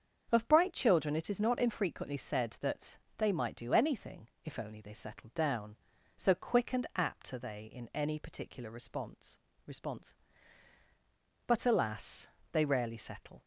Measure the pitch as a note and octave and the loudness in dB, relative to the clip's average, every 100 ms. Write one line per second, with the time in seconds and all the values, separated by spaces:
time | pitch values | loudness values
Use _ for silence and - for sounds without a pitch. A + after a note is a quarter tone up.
0 | _ _ - A#3 - D#4 F#4 - A#3+ E3+ | _ _ 0 0 6 6 6 2 6 6
1 | D#3 D#3 - G3+ G#3+ B3 A#3+ - F#3+ - | 4 0 0 0 2 2 0 0 -2 -2
2 | - C#3+ - C#3+ A#2+ - C#3 - - - | -4 -2 0 0 -2 -2 -4 -2 -6 -8
3 | _ - G#3+ F3 A#2+ - A#2 E3+ D4 C4 | _ -2 0 2 0 -2 4 4 4 -2
4 | - G#2+ A2 _ - - G#2+ A2 G#2 G#2+ | -6 -14 -16 _ -10 -6 -8 -10 -8 -6
5 | A2 - A#2 - D3+ A#2+ G#2 G#2+ _ _ | -6 -10 -8 0 0 0 -4 -14 _ _
6 | _ - - F3+ - A#3+ - B3+ B3 - | _ 0 2 2 4 2 2 -4 -2 -2
7 | D3+ - - B2 A#2+ G#2 A2 B2 A#2 D3+ | -2 -2 -8 -6 -8 -8 -10 -10 -8 -2
8 | D3+ D3+ - - C3 - A2+ A#2 - C#3+ | -2 -2 -6 -6 -6 -8 -8 -6 -6 -4
9 | A2+ - - - _ _ - C3+ D3+ A#2+ | -8 -10 -14 -14 _ _ -10 -8 -6 -6
10 | - - _ _ - - - _ _ _ | -10 -16 _ _ -20 -20 -20 _ _ _
11 | _ _ _ _ - A#3 B3 G#3 A2 G#2+ | _ _ _ _ 0 2 4 4 2 -2
12 | - - - _ - D#3 D3 C3 A#2 A#2 | -2 -2 -4 _ -2 0 2 2 0 -4
13 | - G#2 - A#2+ | -6 -8 -14 -20